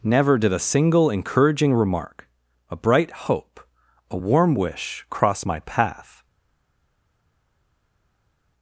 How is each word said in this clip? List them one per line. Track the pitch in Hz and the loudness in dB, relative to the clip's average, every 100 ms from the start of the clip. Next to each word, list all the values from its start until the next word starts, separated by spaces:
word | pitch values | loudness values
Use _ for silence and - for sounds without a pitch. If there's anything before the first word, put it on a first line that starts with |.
Never | 110 123 139 131 | 2 2 2 2
did | 107 | 2
a | 90 | 0
single | - 143 160 165 156 | -2 0 2 2 2
encouraging | 101 - - 147 147 147 | -2 -2 2 2 2 0
remark, | 120 101 87 - - _ _ _ _ _ | 2 0 -2 -6 -18 _ _ _ _ _
a | |
bright | - 110 131 170 - - | -4 2 2 0 -8 -4
hope, | 113 _ - - _ _ _ _ | -4 _ -20 -20 _ _ _ _
a | 95 | -8
warm | 92 143 175 123 | 0 2 2 0
wish | 85 - - - - | -2 -6 -14 -14 -14
cross | - 107 98 | 0 0 0
my | 95 82 | -6 -6
path. | - - 107 - - - _ _ _ _ _ _ _ _ _ _ _ _ _ _ _ _ _ _ _ _ _ _ _ _ | -4 -2 -2 -4 -20 -20 _ _ _ _ _ _ _ _ _ _ _ _ _ _ _ _ _ _ _ _ _ _ _ _